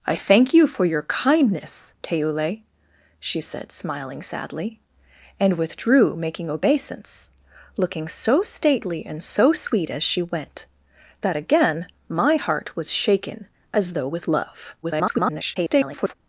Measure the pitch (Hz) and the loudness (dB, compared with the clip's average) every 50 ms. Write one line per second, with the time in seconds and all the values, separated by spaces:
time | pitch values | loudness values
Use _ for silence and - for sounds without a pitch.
0 | _ - 165 - - - 196 226 254 247 - 330 320 - - - 185 170 160 151 | _ -2 -4 -4 2 4 6 6 6 6 6 6 6 6 2 -2 0 0 0 -2
1 | - - - - - 254 302 330 294 214 190 - - - - - - - - _ | -4 -4 -6 -2 2 2 4 4 4 2 2 -2 -4 -4 -2 -2 -2 -2 -4 _
2 | - - 175 160 151 156 151 156 151 160 208 220 _ _ _ _ _ _ _ _ | -6 -4 -2 0 0 -2 -2 -2 -2 -2 -4 -6 _ _ _ _ _ _ _ _
3 | _ _ _ _ - - - 160 156 - - - - - - - - 160 143 143 | _ _ _ _ -8 -6 -4 -2 -2 -4 -4 -6 -6 -6 -6 -4 -4 -6 -6 -6
4 | 139 131 131 139 - - - - - - 147 151 175 233 220 _ _ _ _ _ | -8 -10 -8 -4 -4 -4 -4 -4 -8 -8 -8 -6 -6 -6 -8 _ _ _ _ _
5 | _ _ _ _ - - _ _ 202 190 185 160 165 160 - - - 226 262 277 | _ _ _ _ -20 -20 _ _ 2 2 2 2 -2 -4 -4 -6 2 4 6 6
6 | 214 151 - 165 165 160 165 - 170 - 151 160 - 214 302 277 - - 175 - | 6 4 2 -4 -6 -6 -6 -6 -6 -6 -4 0 2 2 2 2 0 -4 -4 -6
7 | - - - - - - _ _ _ _ _ - - - _ - 185 175 - 160 | -2 -2 0 0 -2 -6 _ _ _ _ _ -20 -20 -10 _ -2 -2 -2 -2 -6
8 | 156 160 - - - 220 247 339 415 - - - - 302 285 240 - 185 170 156 | -4 -2 -2 0 2 4 2 4 4 2 0 2 2 2 2 2 -2 -4 -6 -6
9 | - - 156 156 - - - - 220 294 311 - - - - 202 165 - 120 147 | -6 -8 -6 -2 0 2 4 4 4 4 4 2 0 0 0 0 0 -2 -2 -2
10 | - - - 180 175 170 - 160 139 - _ - - _ _ _ _ _ _ _ | 0 0 0 -2 -2 -4 -6 -8 -8 -10 _ -16 -16 _ _ _ _ _ _ _
11 | - - _ _ - 196 160 147 156 - 294 339 311 170 147 165 175 - _ _ | -20 -20 _ _ -4 -2 -2 -2 0 2 4 4 4 2 2 -2 -8 -12 _ _
12 | _ _ 170 165 196 277 320 302 - - 156 143 - - - 170 151 - - - | _ _ -2 0 2 2 2 2 0 0 -2 -2 -2 -6 -8 -6 -4 -2 -2 0
13 | - - 202 196 - - - - - _ _ _ _ _ - 220 190 175 175 160 | 2 2 2 2 0 -8 -12 -12 -16 _ _ _ _ _ -2 0 0 0 -2 -2
14 | 127 139 160 175 - - 156 143 - - - - - - - _ - 165 156 156 | -4 -4 -6 -4 -2 0 0 0 -2 -4 -12 -18 -18 -18 -18 _ -6 -4 0 0
15 | 170 202 - - 175 160 151 151 - - - - 175 - - 285 269 135 143 - | 0 0 0 0 0 0 -2 -4 -8 -6 -4 -4 -2 2 2 0 0 0 -4 -4
16 | - - - _ _ | -4 -4 -4 _ _